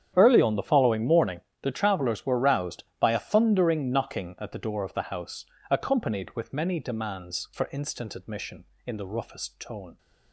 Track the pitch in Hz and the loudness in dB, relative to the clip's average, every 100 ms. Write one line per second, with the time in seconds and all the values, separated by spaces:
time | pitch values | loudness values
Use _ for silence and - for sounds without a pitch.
0 | _ 175 220 240 120 107 - 147 127 110 | _ 6 6 8 4 0 2 4 4 2
1 | 120 165 107 87 _ _ 139 - 208 190 | 4 4 2 -4 _ _ -6 0 0 2
2 | 131 110 - 127 135 117 90 - - _ | 0 -2 -2 2 2 2 0 -8 -20 _
3 | 117 117 - 214 226 196 170 156 131 135 | 2 2 2 2 4 4 4 2 0 0
4 | 131 110 90 92 104 117 110 107 95 - | -2 -6 -8 -10 -10 -6 -4 -4 -4 -4
5 | - 92 87 - - _ - 139 - 269 | -4 -6 -8 -14 -18 _ -2 -2 0 -2
6 | 135 104 92 - - 135 175 175 135 113 | 0 -4 -4 -8 -6 -4 -2 -4 -4 -6
7 | 107 95 90 - - - 131 143 139 - | -6 -8 -8 -10 -10 -6 -6 -4 -8 -8
8 | 110 98 - 104 - - - _ - 107 | -10 -10 -10 -8 -10 -14 -20 _ -10 -8
9 | 95 110 113 - - _ - 110 90 - | -6 -6 -8 -12 -14 _ -12 -12 -12 -18
10 | _ _ _ | _ _ _